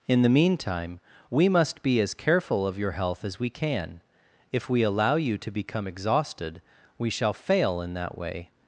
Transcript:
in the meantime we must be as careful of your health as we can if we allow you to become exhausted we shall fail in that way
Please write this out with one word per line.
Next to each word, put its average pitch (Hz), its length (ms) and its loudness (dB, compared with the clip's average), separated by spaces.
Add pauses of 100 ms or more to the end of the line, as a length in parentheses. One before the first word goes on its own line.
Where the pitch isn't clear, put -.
in 127 140 6
the 120 80 8
meantime 98 680 2 (320)
we 165 180 4
must 175 340 2
be 123 180 4
as 98 140 0
careful 127 520 0
of 95 120 -4
your 101 140 -2
health 90 320 -4
as 95 140 -8
we 123 100 -4
can 87 520 -6 (500)
if - 180 -4
we 123 140 2
allow 107 340 2
you 127 200 -2
to 107 140 -8
become 101 360 -6
exhausted 95 760 -4 (360)
we 117 120 -2
shall 110 240 -2
fail 110 480 0
in 87 120 -6
that 90 240 -6
way 87 320 -8 (180)